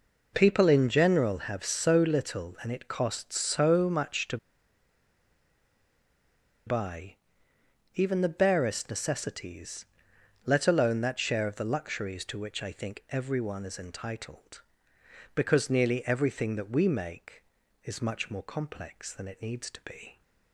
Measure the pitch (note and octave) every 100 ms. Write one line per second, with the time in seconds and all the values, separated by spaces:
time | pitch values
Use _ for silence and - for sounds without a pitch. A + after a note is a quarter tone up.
0 | _ _ _ - G3 G3 F3+ C#3 B2+ C3
1 | F3 F3 A#2 F#2+ - G2 - - - E3
2 | E3 D3+ - G#2 E2+ G2 A2+ A#2+ - -
3 | A#2+ - - - - - D3+ E3+ F3+ E3
4 | C3+ - - - _ _ _ _ _ _
5 | _ _ _ _ _ _ _ _ _ _
6 | _ _ _ _ _ _ - A#2+ F#2+ E2+
7 | F#2+ _ _ _ _ _ _ _ _ -
8 | F#3+ F#3 F3+ D#3+ G3 F3+ A#2+ - - G#2+
9 | - - - - F2+ F2 F2+ - - _
10 | _ _ _ _ - C#3+ - E3+ A#2 A2+
11 | A#2+ B2+ - A2+ G#2+ G2+ A2 D3+ - -
12 | G2 F#2 - G#2 G#2 - G2+ - G2+ G2
13 | _ C3+ C3 C3 A2 G2 F#2+ - F2+ -
14 | A2+ A2+ - - _ - _ _ _ _
15 | _ - - - - D3 - C3 B2 B2
16 | - B2 C#3 - A2 G#2+ G2+ B2 F#3+ B2
17 | F2 E2+ - - _ _ _ _ - -
18 | A2+ A2 - G2 - - D3+ - D#2+ _
19 | - - F#2+ - A2 A#2+ - - - -
20 | - _ _ _ _